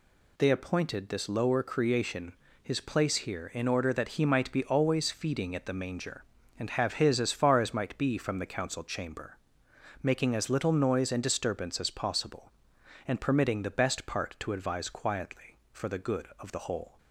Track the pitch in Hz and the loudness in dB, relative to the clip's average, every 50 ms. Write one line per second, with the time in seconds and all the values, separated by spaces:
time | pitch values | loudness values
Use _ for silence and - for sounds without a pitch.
0 | _ _ _ _ _ _ _ - 147 139 131 123 - - - 175 170 160 - 101 | _ _ _ _ _ _ _ 2 4 4 4 2 0 -2 0 0 0 0 -2 -6
1 | 95 - 104 95 - - 101 110 120 127 127 131 127 - - - 120 117 120 123 | -4 -4 -6 -6 -4 -2 0 2 2 4 2 2 0 -2 -2 0 2 2 2 0
2 | 110 - - 90 87 90 - _ _ - - _ _ - 127 - - - - 156 | 0 -2 -6 -8 -10 -10 -14 _ _ -20 -20 _ _ -6 -6 -6 -6 -2 2 2
3 | 151 143 - - - 120 98 82 82 - - 120 120 127 123 127 127 131 123 127 | 2 2 0 -2 -4 -4 -6 -6 -8 -8 -6 -2 0 2 2 2 2 2 2 0
4 | 113 - - - 156 143 139 131 127 - - 135 131 - 127 143 156 156 160 160 | -2 -2 0 2 2 4 4 4 2 2 -2 -2 0 2 2 4 4 4 2 2
5 | 151 - - - - 160 143 117 95 87 90 90 - - 92 95 92 92 90 85 | 0 -2 -4 -4 -4 -2 -2 -2 -4 -4 -6 -6 -6 -4 -6 -4 -6 -6 -6 -8
6 | - - - - - _ _ - _ - _ - 120 104 - - 123 107 - - | -8 -10 -12 -14 -18 _ _ -20 _ -20 _ -10 -8 -4 0 0 0 0 2 4
7 | 156 151 127 120 117 - - - - 143 135 123 110 - - 110 104 - - - | 4 6 6 4 0 0 0 4 6 6 6 6 4 2 -2 -4 -4 -4 -4 -2
8 | 143 135 113 98 - - 98 92 90 - - - 92 85 - 85 82 - - - | 0 0 0 -2 -4 -4 -4 -4 -4 -4 -4 -6 -6 -6 -6 -10 -8 -8 -8 -8
9 | 92 82 78 - - - - _ _ _ _ _ _ _ _ - - - - - | -8 -8 -10 -12 -14 -14 -18 _ _ _ _ _ _ _ _ -20 -20 -20 -14 -2
10 | - 135 127 - 139 127 117 110 - - 127 139 - 160 160 151 139 131 127 131 | 0 0 2 2 2 2 2 0 2 2 0 2 4 4 4 6 4 4 4 4
11 | 131 - 127 120 120 131 - - - 117 101 - 90 90 - - 90 - - - | 2 2 0 0 0 0 0 0 0 0 0 0 -4 -6 -4 -4 -4 -4 -4 -2
12 | - 101 90 - - - - - - - _ _ _ _ _ _ _ - - - | -4 -2 0 -2 -4 -4 -14 -16 -18 -20 _ _ _ _ _ _ _ -20 -20 -12
13 | - - 131 - - - 135 147 139 123 110 107 98 98 - - 127 131 - - | -4 -2 -2 0 2 2 4 4 4 2 2 0 -2 -2 2 2 2 2 2 -4
14 | - - - 104 87 - - _ - - 104 92 92 92 87 90 87 - - - | -6 -6 -4 -4 -4 -4 -6 _ -4 -4 -4 -2 -2 -4 -4 -2 -4 -8 -10 -4
15 | - 110 104 95 85 - - - - - - _ _ _ _ - - 104 98 92 | -2 -2 -2 -2 -4 -8 -12 -20 -20 -20 -20 _ _ _ _ -8 -6 -4 -4 -4
16 | - - 107 85 - - - - - 98 - 85 - - 90 80 - - - - | -4 -4 -4 -4 -6 -12 -16 -16 -14 -10 -10 -8 -6 -4 -6 -6 -6 -10 -16 -20
17 | _ _ | _ _